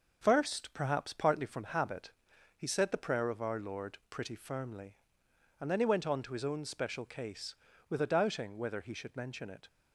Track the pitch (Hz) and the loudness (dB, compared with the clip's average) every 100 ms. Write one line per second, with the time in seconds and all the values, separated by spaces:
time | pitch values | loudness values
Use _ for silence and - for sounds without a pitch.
0 | _ _ 214 269 285 - - - 139 143 | _ _ 6 6 6 -4 -8 -4 0 0
1 | - - 160 151 147 127 107 165 123 92 | -2 2 4 4 -2 -6 -2 0 0 -4
2 | - _ _ - - _ 127 - 190 - | -8 _ _ -20 -20 _ -2 2 2 2
3 | - 123 120 110 113 113 101 98 101 - | 2 2 2 0 0 0 -2 -4 -6 -8
4 | _ - 120 110 - 135 127 104 98 - | _ -8 -6 -8 -6 -6 -4 -8 -12 -16
5 | _ _ _ _ _ _ 139 196 233 196 | _ _ _ _ _ _ -2 2 4 4
6 | 156 139 127 123 139 151 147 - 123 - | 4 0 0 -2 -2 -2 -6 -4 -4 -4
7 | 113 - 113 95 - - - - _ 156 | -8 -6 -6 -6 -12 -12 -20 -20 _ -2
8 | 147 165 208 - 107 104 117 104 120 110 | 4 4 4 0 -6 -4 -4 -4 -6 -10
9 | 123 127 127 127 110 95 - _ _ | -8 -8 -8 -8 -10 -12 -18 _ _